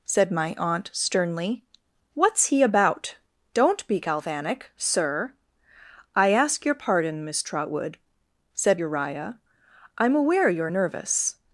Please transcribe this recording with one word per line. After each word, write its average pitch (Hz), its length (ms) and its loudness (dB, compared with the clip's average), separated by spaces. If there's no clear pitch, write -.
said 196 260 2
my 165 260 -2
aunt, 170 340 -4
sternly, 180 720 -2
'what's 381 320 2
he 277 160 4
about? 202 540 2
Don't 330 320 2
be 196 140 -2
galvanic, 151 760 -6
sir!' 160 580 -2
'I 196 160 4
ask 269 340 0
your 294 100 2
pardon, 160 480 -2
Miss 151 200 -6
Trotwood,' 151 560 -6
said 190 260 2
Uriah; 151 640 -6
'I'm 247 180 4
aware 302 360 4
you're 165 180 -2
nervous. - 680 -2